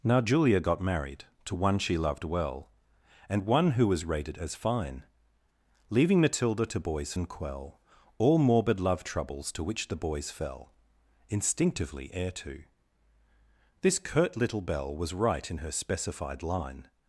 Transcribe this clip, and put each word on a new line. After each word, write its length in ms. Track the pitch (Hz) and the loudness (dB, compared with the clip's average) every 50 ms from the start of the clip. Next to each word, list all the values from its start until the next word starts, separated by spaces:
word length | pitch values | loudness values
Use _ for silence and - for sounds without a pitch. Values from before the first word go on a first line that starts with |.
| - | 2
Now 160 | 117 120 131 | 4 4 4
Julia 400 | 120 104 127 165 160 131 104 92 | 4 4 4 6 6 6 6 6
got 220 | 78 87 85 87 | 4 2 0 2
married, 440 | 92 95 90 80 71 69 69 - - _ _ _ _ | 2 0 0 0 -2 -4 -8 -14 -16 _ _ _ _
to 80 | - 98 | -8 -4
one 240 | 87 95 98 98 | 0 2 2 2
she 180 | 98 - - 90 | 2 0 0 0
loved 280 | 82 80 76 71 - - | 2 2 0 -2 -2 -4
well. 480 | 78 82 87 82 69 65 69 - _ _ _ _ _ _ _ _ _ _ _ - - | -4 -2 -2 -2 -2 -4 -8 -14 _ _ _ _ _ _ _ _ _ _ _ -8 -4
And, 160 | 98 104 92 | -2 -2 2
one 260 | 104 120 151 180 175 | 2 2 4 4 4
who 160 | 123 120 123 | 4 4 4
was 160 | 101 92 78 82 | 4 4 0 0
rated 320 | 80 80 76 73 76 71 - | -2 -2 -2 -2 -6 -8 -8
as 160 | 85 78 - | -8 -8 -8
fine; 480 | - - 110 120 117 87 69 65 65 - _ _ _ _ _ _ _ _ _ _ _ _ _ _ _ _ _ | -4 -2 -2 -2 0 -4 -6 -8 -10 -16 _ _ _ _ _ _ _ _ _ _ _ _ _ _ _ _ _
Leaving 280 | 107 120 151 170 202 175 | 2 4 4 6 6 6
Matilda 460 | 160 139 - - 123 117 110 107 113 | 6 4 2 2 0 0 0 0 -2
to 140 | - - - | -2 -2 -4
boys 360 | 82 85 78 76 - - - | -4 -2 -4 -4 -6 -4 -4
and 160 | 92 87 - | -4 -4 -6
quell 500 | - - 78 71 69 67 69 71 - _ _ _ _ _ _ _ _ | -6 -8 -8 -8 -8 -8 -12 -14 -16 _ _ _ _ _ _ _ _
All 200 | _ 107 135 165 | _ 4 4 6
morbid 440 | 165 147 123 117 117 107 117 110 95 | 6 6 6 6 6 4 2 0 2
love 240 | 92 92 90 85 - | 2 0 0 0 -4
troubles 480 | - - 87 71 - 71 71 69 - - | -6 -4 -4 -4 -4 -8 -8 -8 -10 -8
to 100 | - 82 | -6 -6
which 240 | 87 110 - - | -4 -4 -6 -6
the 80 | - 98 | -6 -6
boys 360 | 80 85 80 76 73 71 - | -4 -4 -4 -4 -4 -6 -8
fell 420 | - - 80 69 65 64 64 _ _ _ _ _ _ _ _ _ _ _ _ _ | -8 -8 -8 -8 -8 -12 -16 _ _ _ _ _ _ _ _ _ _ _ _ _
Instinctively 840 | 107 104 - - - - 165 180 - - 87 76 71 69 67 - - | -4 -2 -2 -2 0 2 0 0 2 -2 -6 -6 -6 -10 -10 -8 -4
heir 180 | 92 90 92 - | -4 -4 -4 -4
to. 300 | - - 73 67 - - _ _ _ _ _ _ _ _ _ _ _ _ _ _ _ _ _ _ _ _ _ _ _ | -8 -12 -12 -12 -14 -16 _ _ _ _ _ _ _ _ _ _ _ _ _ _ _ _ _ _ _ _ _ _ _
This 180 | - 185 185 - | 2 2 2 2
curt 360 | - - - - 175 175 - | -4 0 2 2 2 2 2
little 260 | 113 120 110 - 107 | -2 -2 -2 -2 -4
belle 340 | 90 95 85 73 67 69 73 | -4 -2 -4 -4 -4 -6 -4
Was 180 | 78 87 78 87 | -4 -4 -4 -2
right 360 | 90 110 117 90 71 - - | 0 0 0 0 -2 -4 -8
in 100 | 90 76 | -8 -8
her 120 | 71 78 | -8 -8
specified 720 | - - - - 98 - - - 78 - 82 69 69 65 73 | -8 -8 -4 -4 -4 -4 -4 -8 -6 -6 -8 -8 -8 -8 -6
line. 460 | 80 90 92 76 65 67 65 64 _ _ _ _ | -4 -4 -4 -4 -6 -12 -14 -18 _ _ _ _